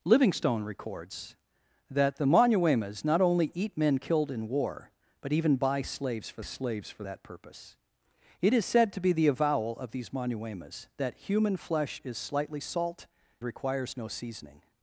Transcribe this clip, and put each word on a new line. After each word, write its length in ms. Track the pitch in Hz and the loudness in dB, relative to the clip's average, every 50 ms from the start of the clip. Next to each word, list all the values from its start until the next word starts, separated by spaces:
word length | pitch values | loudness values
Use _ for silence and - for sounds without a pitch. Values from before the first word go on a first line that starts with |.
| _ | _
Livingstone 600 | 170 220 269 285 202 - - - 143 117 110 104 | 6 6 8 8 4 4 2 0 0 0 0 -2
records 720 | 104 104 - - 113 98 87 85 95 - - - - - _ _ _ _ _ _ _ _ _ _ _ | -4 -8 -8 -8 -8 -8 -8 -10 -10 -12 -14 -14 -16 -18 _ _ _ _ _ _ _ _ _ _ _
that 260 | 131 139 139 139 - | 0 2 2 2 0
the 100 | - 143 | 0 2
Manyuemas 800 | 135 156 202 240 240 226 190 175 165 139 117 104 98 104 - - | 6 6 6 6 6 4 4 4 4 4 2 2 -2 -8 -4 0
not 160 | 151 156 180 | 0 4 4
only 300 | 190 175 175 175 165 151 - | 4 4 4 2 0 0 -2
eat 240 | 175 202 214 _ | -4 -4 -4 _
men 220 | 156 156 151 139 131 | 0 2 2 2 2
killed 320 | - - 170 156 151 139 | 0 0 0 0 0 0
in 160 | 135 113 110 | -2 -6 -4
war, 440 | 107 123 143 131 98 76 - - - _ _ _ _ _ _ | -2 -2 -2 -2 -2 -4 -8 -14 -18 _ _ _ _ _ _
but 100 | - 139 | -4 0
even 260 | 147 160 156 160 139 | 0 2 4 4 4
buy 260 | 123 135 131 139 139 135 | 4 4 0 0 -2 -4
slaves 440 | - - - 139 131 120 113 - | -6 -6 -6 -4 -4 -4 -4 -8
for 140 | - - - | -10 -10 -10
slaves 460 | 101 - - - 131 123 113 107 98 - | -10 -10 -8 -6 -4 -4 -4 -4 -6 -10
for 140 | - - | -12 -10
that 200 | 104 98 95 - | -8 -8 -10 -10
purpose; 520 | _ - 92 - - 87 - - - - - _ _ _ _ _ _ _ _ _ _ _ _ _ | _ -18 -18 -16 -16 -20 -20 -20 -20 -20 -20 _ _ _ _ _ _ _ _ _ _ _ _ _
it 120 | - 208 | 2 2
is 120 | 254 240 180 | 4 2 0
said 280 | - - 233 233 202 | 4 4 4 4 4
to 80 | - 185 | 0 -2
be 100 | 170 185 | 0 2
the 160 | 175 160 160 | 2 4 4
avowal 500 | 151 131 - 151 147 151 123 107 117 117 - | 4 4 4 2 2 2 0 0 -2 -6 -6
of 120 | 131 117 | -10 -8
these 200 | - 127 117 - | -8 -8 -8 -6
Manyuemas 760 | - 131 127 123 120 107 110 113 107 90 78 73 - - - _ _ | -6 -6 -4 -4 -4 -4 -6 -8 -8 -10 -10 -12 -16 -18 -18 _ _
that 180 | - 135 127 - | -6 -6 -6 -6
"human 420 | _ - - 196 214 214 208 196 | _ -6 -2 0 0 2 0 -2
flesh 440 | 175 - - 165 156 151 131 - - _ | -4 -4 -2 -2 -2 -2 -2 -6 -10 _
is 120 | 135 117 | -10 -10
slightly 440 | - - - 147 143 147 - 151 147 | -10 -8 -4 -2 -2 -2 -2 -6 -10
salt, 460 | - - - 175 170 170 175 - - _ _ _ _ _ _ _ | -8 -4 -4 -2 -2 -2 -6 -10 -20 _ _ _ _ _ _ _
requires 520 | 120 123 - - - 135 135 135 131 120 - | -8 -8 -6 -4 -4 -2 -2 -2 -4 -6 -6
no 140 | 127 113 107 | -8 -8 -8
seasoning." 540 | - - - 117 110 - - 73 69 76 _ _ _ _ | -8 -8 -10 -10 -10 -12 -16 -18 -20 -20 _ _ _ _